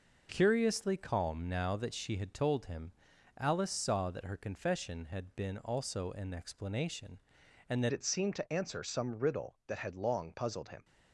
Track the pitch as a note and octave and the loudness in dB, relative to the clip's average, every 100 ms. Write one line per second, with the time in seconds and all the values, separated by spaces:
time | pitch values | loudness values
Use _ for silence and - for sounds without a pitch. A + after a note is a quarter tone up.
0 | _ - - - F#3+ A3+ A3+ G#3+ G3 G3 | _ -20 -10 6 6 8 4 2 0 -2
1 | - G#2+ E2+ D#2+ F2 F2+ F2+ G#2 A#2 - | 2 2 2 0 0 2 2 0 -2 -4
2 | - G2+ G2 - D3 C#3 - E2 E2 - | -4 -2 -2 0 2 2 -2 -8 -8 -14
3 | - - - - C3+ E3+ F#3+ - - G2+ | -20 -20 -20 -2 0 2 0 -2 2 2
4 | F2+ F2 F2+ G2 - F#2+ A#2+ - - E2+ | 2 -2 -6 -4 -4 -2 0 0 -2 -6
5 | E2 G2 F#2 - G2 G2+ A2 B2+ - G2+ | -4 -6 -6 -4 -2 -2 -2 -2 -2 -2
6 | F2+ G2+ F#2+ F2+ - - G2+ G#2+ E3 - | -2 -4 -4 -6 -8 -8 -2 0 -2 -4
7 | - F2+ _ - - - - B2 A#2+ B2 | -10 -16 _ -20 -20 -20 -2 2 2 2
8 | - F#3 G3+ - - E3 F#3 E2 - - | 0 2 2 0 -2 -2 -2 -4 -2 -2
9 | B2 A2 C#3 B2 A#1+ _ - G2+ G#2 F#2 | -2 2 2 2 -6 _ -6 -4 -4 0
10 | A2 A#2 E2 - B2 G2 C#2 - - _ | 2 2 -2 -2 -2 -2 -8 -12 -16 _
11 | _ | _